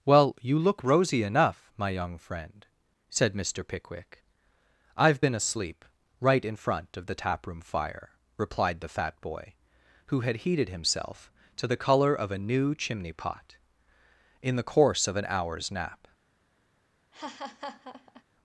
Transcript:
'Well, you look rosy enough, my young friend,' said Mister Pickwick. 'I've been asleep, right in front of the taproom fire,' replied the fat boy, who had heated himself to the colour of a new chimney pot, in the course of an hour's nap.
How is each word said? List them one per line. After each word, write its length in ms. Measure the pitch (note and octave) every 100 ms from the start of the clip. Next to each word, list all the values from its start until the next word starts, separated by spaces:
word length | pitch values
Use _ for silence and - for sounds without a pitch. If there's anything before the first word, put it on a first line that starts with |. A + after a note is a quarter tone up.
'Well, 320 | - C#3+ C#3 -
you 160 | A#2+ D3+
look 260 | F3+ G3+
rosy 380 | B2+ D#3 F#3+ C3+
enough, 500 | G2+ B2 D3 - _ -
my 140 | G2+
young 260 | F#2 F2 E2+
friend,' 480 | - F2 D#2 G#2 - _ _ _ _
said 240 | - A#2
Mister 280 | G2+ G2+ -
Pickwick. 600 | - F#2 - F2 - - _ _ _ _ _ _ _ -
'I've 240 | D#3 C#3
been 160 | C#3
asleep, 480 | A2+ - A2+ F2 - - _ _ _
right 240 | C3 C3
in 100 | A2
front 400 | G#2+ - F2+ F2+
of 120 | - F2+
the 80 |
taproom 440 | F#2+ G2 E2+ - E2
fire,' 520 | - D#2+ D2+ - - _ _ -
replied 420 | G#2+ - F#2 E2+
the 80 | E2
fat 320 | - D#2 -
boy, 360 | E2 D#2+ - _ _ _ _ _ -
who 140 | C#3
had 260 | A#2+ A#2+ F3+
heated 220 | E3+ G2+
himself 640 | F#2 D#2 - - - - _ _ -
to 100 | B2+
the 100 | A#2+
colour 380 | - C3+ C#3+
of 160 | C#3+ G#2
a 60 | G2
new 360 | G2+ C3 C#3
chimney 360 | D3+ - A2 E2+
pot, 460 | - - - _ - _ _ _ _ _ _ _ _
in 140 | C3
the 80 | B2+
course 420 | - - C#3 G2+
of 120 | - F#2+
an 80 |
hour's 440 | F2+ F#2+ E2+ E2 -
nap. 380 | F#2+ E2 - - _ _ _ _ _ _ _ _ _ _ - D4 - C4+ - C#4 - C4 C4 - B3+ _ _